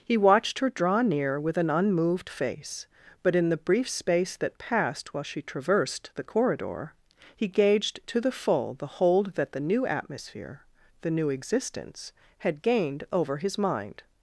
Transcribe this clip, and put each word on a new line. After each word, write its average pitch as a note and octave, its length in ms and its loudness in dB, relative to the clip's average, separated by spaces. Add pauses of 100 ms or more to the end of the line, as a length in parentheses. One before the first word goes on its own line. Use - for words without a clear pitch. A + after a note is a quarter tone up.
He A#3 140 2
watched G3 420 6
her C4 100 2
draw F#3+ 320 2
near C#3+ 380 2
with D#3+ 180 -2
an E3 120 2
unmoved F3 600 0
face, - 600 -8 (340)
but F3 140 2
in E3+ 140 4
the E3 80 2
brief G#3+ 320 2
space - 480 0
that - 200 -4
passed E3 560 -2
while C#3+ 100 -6
she - 180 -8
traversed D3+ 760 -2
the C#3 80 -6
corridor D3 680 -2 (460)
he A3 80 0
gauged G#3 600 2
to - 120 -2
the B3 140 0
full B2 400 -2
the C3+ 140 -10
hold F#3 480 2
that C#3+ 180 -2
the C#3 80 -4
new G#3 240 0
atmosphere, - 800 -8 (360)
the E3+ 80 -4
new D#3+ 200 0
existence, - 840 -6 (280)
had D#3+ 220 -2
gained E3+ 520 0
over D3 240 0
his F#3+ 200 -4
mind. G3 460 -4 (200)